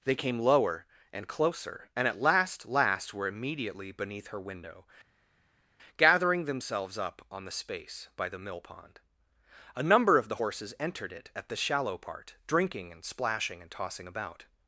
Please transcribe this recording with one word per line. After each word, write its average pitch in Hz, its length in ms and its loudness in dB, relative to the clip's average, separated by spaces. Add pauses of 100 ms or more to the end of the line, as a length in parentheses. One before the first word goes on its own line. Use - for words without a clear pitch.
They 131 120 2
came 123 240 0
lower 117 460 4 (280)
and 101 140 -8
closer, - 680 -2
and 123 120 2
at 110 140 -2
last 180 440 4
last 113 480 2
were 98 140 -2
immediately 104 640 -6
beneath 101 360 -8
her 104 120 -8
window, 92 460 -12 (1120)
gathering 175 480 6
themselves 107 520 -2
up 92 340 -4
on 95 140 -10
the 90 60 -8
space - 640 -8
by 92 120 -2
the 92 100 -8
mill 92 220 -8
pond. - 400 -18 (760)
A 127 80 -4
number 196 360 6
of 110 100 2
the 110 140 -4
horses 104 420 -2
entered 147 320 -6
it 82 240 -14
at 101 140 -10
the 113 60 -4
shallow 127 420 0
part, - 380 -12 (100)
drinking 147 460 0
and 82 120 -18
splashing 110 580 -2
and 85 80 -18
tossing 90 380 -6
about. 92 380 -8 (220)